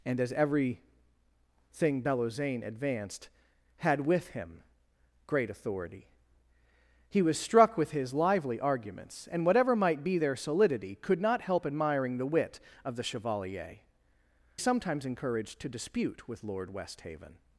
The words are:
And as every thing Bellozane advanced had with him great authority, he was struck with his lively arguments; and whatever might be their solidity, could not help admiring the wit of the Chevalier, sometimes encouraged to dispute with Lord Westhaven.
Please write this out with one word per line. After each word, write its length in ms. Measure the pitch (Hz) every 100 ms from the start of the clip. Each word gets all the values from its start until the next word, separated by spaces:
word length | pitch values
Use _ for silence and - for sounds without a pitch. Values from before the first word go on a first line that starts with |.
And 140 | 123 127
as 120 | 123
every 500 | 139 151 147 131 120 _ _ _ _ _ _ _ _ _
thing 280 | - 160 135
Bellozane 640 | 127 131 117 110 143 123
advanced 640 | 107 113 139 120 101 - - _ _ _ _ _
had 240 | 165 143
with 280 | 143 175 -
him 340 | 127 85 82 - _ _ _ _ _ -
great 220 | 147 110
authority, 580 | 98 117 95 87 98 - _ _ _ _ _ _ _ _ _ _
he 120 | 202
was 160 | 165 147
struck 400 | - 226 220 170
with 140 | 151
his 220 | 151 127
lively 440 | 139 170 202 143 113
arguments; 680 | 143 135 104 92 - - -
and 140 | 170
whatever 300 | 170 214 254
might 260 | 233 185 147
be 160 | 156
their 200 | 180 151
solidity, 580 | 131 - 160 214 123 95
could 240 | 101 - 185
not 220 | 214 233
help 240 | - 175
admiring 540 | 151 147 151 143 127 123
the 80 | 131
wit 320 | 160 117 - - -
of 120 | 139 120
the 60 |
Chevalier, 760 | 117 120 113 104 95 95 82 104 _ _ _ _ _ _ _ -
sometimes 480 | 247 247 185 147
encouraged 560 | 131 123 135 117 110 -
to 80 | 143
dispute 580 | 117 - 240 165 - -
with 160 | 113
Lord 300 | 107 95 92
Westhaven. 640 | 98 85 - 87 78 78 82 _